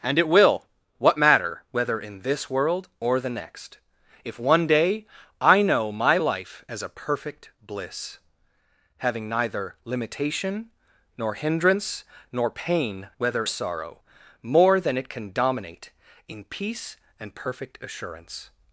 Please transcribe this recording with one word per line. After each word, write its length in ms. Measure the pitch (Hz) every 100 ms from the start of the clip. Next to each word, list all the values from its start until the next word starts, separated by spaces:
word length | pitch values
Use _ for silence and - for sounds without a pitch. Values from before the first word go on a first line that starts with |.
And 140 | 123 -
it 100 | 160
will! 380 | 180 185 95 _ _ _ _
what 200 | 131 151
matter 460 | 151 131 87 85 _
whether 280 | 120 120 110
in 220 | 104 101
this 260 | 110 143 -
world 400 | 131 147 180 180 _
or 200 | 120 127
the 100 | 127
next, 500 | 117 82 - - - _ _ _ -
if 140 | 123 -
one 300 | 123 165 160
day 400 | 151 175 214 - - - _
I 240 | 139 196
know 280 | 202 131 110
my 260 | 104 123 175
life 460 | 151 95 92 - -
as 140 | 107
a 60 | 95
perfect 600 | - - 147 151 - - _
bliss, 540 | 110 101 90 - - - _ _ _ _ _ _ _ _
having 280 | 127 113 107
neither 500 | 113 117 104 95 -
limitation 840 | 113 123 113 - 147 - 190 202 226 _ _ _ _ -
nor 160 | 110
hindrance 680 | 104 151 165 180 196 - - - - -
nor 200 | 123 120
pain 560 | - - 175 120 95 98 _
whether 280 | 123 117 110
sorrow 540 | - 98 82 80 - _ _ - _
more 380 | 113 151 185 190
than 160 | 165 127
it 140 | 127
can 240 | - 101
dominate 580 | 104 127 127 87 85 - _ _ - -
in 160 | 107 -
peace 500 | - 202 226 - - _ _
and 160 | 107 -
perfect 480 | 131 - 139 -
assurance? 680 | 107 - 95 82 85 - - _ _